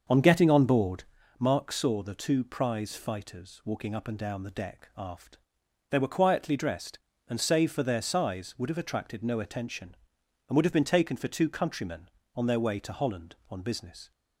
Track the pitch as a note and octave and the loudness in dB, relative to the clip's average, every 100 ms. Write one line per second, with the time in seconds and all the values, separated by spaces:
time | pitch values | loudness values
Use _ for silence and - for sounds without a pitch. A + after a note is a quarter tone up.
0 | _ C3 D#3+ E3+ E3+ D3 B2+ B2 F#2+ F2+ | _ 6 8 8 8 8 8 4 2 -4
1 | - _ _ _ B2 C#3 - - C#3+ G#2 | -12 _ _ _ 2 2 0 -2 0 0
2 | G2 F#2+ - C#3 B2 - B2+ A2 G#2+ - | -4 -8 0 0 0 -2 -2 -2 -6 -8
3 | - G#2+ - F2 F#2+ - - G#2+ G#2+ A2 | -8 -8 -10 -16 -18 -12 -8 -6 -6 -6
4 | - G#2+ G#2 G2 G2 F#2+ F#2+ - - - | -8 -6 -6 -6 -8 -8 -8 -10 -18 -12
5 | F#2+ F2 - _ _ _ _ _ _ C#3+ | -12 -12 -18 _ _ _ _ _ _ -2
6 | C3 - F#3 F3+ - C#3 D3+ F2 - - | 0 2 4 2 0 -2 -2 -4 -10 -16
7 | _ _ _ A#2 - D#3+ D#3+ D#3 B2+ A#2 | _ _ _ -4 2 2 2 0 -2 -2
8 | - F3+ C#3+ F#2 F2+ - B2 E3 - A2+ | 0 0 0 -4 -10 -8 -6 -4 -4 -6
9 | - A2 A#2 A#2 G#2 B2+ A#2 - F2+ - | -6 -6 -4 -2 -4 -6 -8 -10 -14 -20
10 | _ _ _ _ _ C3+ E3 E3 C#3+ F3+ | _ _ _ _ _ 2 4 2 4 2
11 | E3 B2+ - - D#3+ - F3 - F2+ E2 | 2 -2 -6 0 -2 0 -4 -4 -8 -10
12 | F2 _ _ - A#2+ A#2 A2+ G#2 - G2 | -14 _ _ -4 0 0 0 -4 -8 -4
13 | C#3 F#2+ E2+ - _ F#2+ G2+ A#2 F2 - | -4 -4 -12 -20 _ -8 -6 -8 -10 -18
14 | - _ _ _ | -20 _ _ _